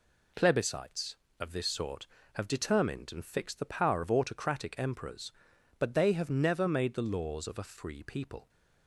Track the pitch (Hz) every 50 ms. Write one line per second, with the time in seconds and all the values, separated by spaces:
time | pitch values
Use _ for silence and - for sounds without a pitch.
0 | _ _ _ _ _ _ _ - 175 180 147 127 - - - 71 64 - _ -
1 | - - - _ _ _ _ _ 85 80 85 90 82 - - - 82 69 69 71
2 | - _ - - - _ _ - 107 - 139 131 - - 208 214 165 101 69 62
3 | 65 - - 85 - - - 135 - - - - - - - - 180 156 110 85
4 | 85 92 113 131 135 - - - - 151 147 - - 82 - - 127 135 123 -
5 | - 67 62 - - - _ - - _ _ _ _ _ _ _ 127 120 120 156
6 | 175 202 190 165 170 147 139 135 147 165 175 165 185 180 160 131 127 127 117 127
7 | 117 110 101 90 82 78 76 78 - - - - 98 - - - - 82 73 71
8 | 73 - - 139 135 - - - - _ _ _ _ _ _ _ _